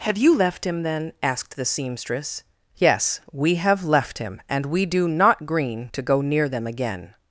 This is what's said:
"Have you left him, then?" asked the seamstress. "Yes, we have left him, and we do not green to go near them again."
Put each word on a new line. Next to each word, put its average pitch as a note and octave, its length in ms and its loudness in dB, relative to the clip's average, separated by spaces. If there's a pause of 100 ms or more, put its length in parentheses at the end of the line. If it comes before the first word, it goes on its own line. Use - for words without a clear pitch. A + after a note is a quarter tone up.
"Have G#3 160 -2
you D4 180 6
left F#3 300 0
him, E3+ 160 -2
then?" D#3+ 400 -2
asked C3 340 -4
the C3+ 80 -6
seamstress. B2+ 800 -6 (320)
"Yes, - 460 2 (100)
we D#3 240 0
have F#3+ 280 0
left D3+ 340 2
him, G2+ 320 -8
and C#3 160 -2
we F3+ 220 0
do F3+ 200 0
not E3+ 380 2
green B2+ 480 -2
to - 80 -6
go C#3 200 2
near D3 280 0
them A#2+ 160 -4
again." A2+ 480 -6 (160)